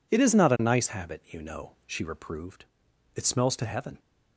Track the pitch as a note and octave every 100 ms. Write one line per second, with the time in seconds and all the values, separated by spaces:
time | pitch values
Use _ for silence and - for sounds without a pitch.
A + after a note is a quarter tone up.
0 | _ A3 C4+ G#3 D#3+ B2 A2+ B2 - G#2
1 | E2+ D#2 _ E2 D#2 D2+ - _ _ -
2 | D#2+ D#2 - D#2 F2 - - _ _ _
3 | _ - - B2 B2+ - A2 A2 C3+ C3+
4 | _ _ _